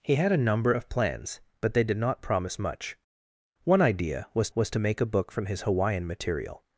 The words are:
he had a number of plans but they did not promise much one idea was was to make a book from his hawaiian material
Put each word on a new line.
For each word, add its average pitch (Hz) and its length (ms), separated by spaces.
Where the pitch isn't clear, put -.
he 143 140
had 175 160
a 190 60
number 117 360
of - 180
plans 71 500
but 110 140
they 117 100
did 107 140
not 120 240
promise 92 360
much - 380
one 190 180
idea 90 520
was 110 200
was 113 160
to - 80
make 107 220
a 120 40
book 101 260
from 107 140
his 98 160
hawaiian 95 440
material 82 580